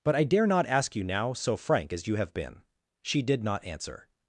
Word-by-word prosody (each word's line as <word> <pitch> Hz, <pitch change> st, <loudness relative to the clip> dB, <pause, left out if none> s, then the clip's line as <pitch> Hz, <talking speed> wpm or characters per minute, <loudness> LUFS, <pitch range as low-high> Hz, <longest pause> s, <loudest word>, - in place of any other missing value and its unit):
But 150 Hz, -1 st, +3 dB
I 155 Hz, -, +5 dB
dare 195 Hz, +8 st, +4 dB
not 185 Hz, -3 st, +4 dB
ask 135 Hz, -1 st, +1 dB
you 105 Hz, -, -2 dB
now 100 Hz, +7 st, -1 dB
so 120 Hz, -, -1 dB
frank -, -, 0 dB
as 85 Hz, -1 st, -6 dB
you 110 Hz, -1 st, 0 dB
have 105 Hz, -2 st, -3 dB
been.' -, -, -8 dB, 0.4 s
She 145 Hz, -, +1 dB
did 135 Hz, -1 st, +1 dB
not 100 Hz, -2 st, -3 dB
answer. -, -, -10 dB
130 Hz, 240 wpm, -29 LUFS, 105-150 Hz, 0.4 s, I